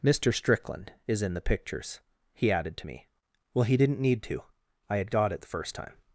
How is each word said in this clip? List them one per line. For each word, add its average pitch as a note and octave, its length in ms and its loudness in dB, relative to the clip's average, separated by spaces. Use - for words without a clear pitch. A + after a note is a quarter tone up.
Mister C#3 280 4
Strickland - 640 -2
is G#2+ 160 0
in F#2+ 140 -2
the F2 60 -4
pictures," - 580 -4
he A2+ 180 2
added E2 260 -2
to - 100 -12
me. B1+ 220 -14
Well, B2 120 2
he B2 120 4
didn't C#3 240 2
need B2+ 240 2
to. - 200 -6
I G#2 100 0
had G2+ 120 -2
got G#2+ 220 2
it E2 100 -6
the - 80 -18
first - 260 -8
time. - 220 -12